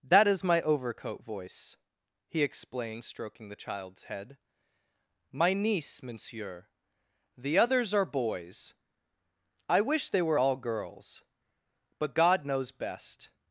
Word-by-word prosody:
"That 195 Hz, +10 st, +8 dB
is 195 Hz, -2 st, +3 dB
my 170 Hz, -2 st, +5 dB
overcoat 130 Hz, -7 st, -1 dB
voice," 100 Hz, -4 st, -7 dB, 0.5 s
he 160 Hz, -, 0 dB
explained, 120 Hz, -5 st, -2 dB
stroking 110 Hz, -1 st, -8 dB
the 105 Hz, -, -11 dB
child's 95 Hz, -2 st, -8 dB
head. 110 Hz, +8 st, -9 dB, 0.9 s
"My 175 Hz, +3 st, +3 dB
niece, 200 Hz, -5 st, 0 dB
monsieur. 110 Hz, -6 st, -6 dB, 0.7 s
The 140 Hz, +5 st, +2 dB
others 240 Hz, -3 st, +4 dB
are 200 Hz, -2 st, +5 dB
boys. 110 Hz, -, -4 dB, 0.9 s
I -, -, +6 dB
wish 295 Hz, +7 st, +2 dB
they 195 Hz, -, +3 dB
were 160 Hz, -3 st, +3 dB
all 135 Hz, -1 st, +4 dB
girls, 115 Hz, -5 st, -5 dB, 0.8 s
but 150 Hz, -2 st, -2 dB
God 170 Hz, -1 st, +6 dB
knows 135 Hz, -2 st, -1 dB
best. 135 Hz, -, -7 dB
135 Hz, 125 wpm, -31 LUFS, 115-180 Hz, 0.9 s, That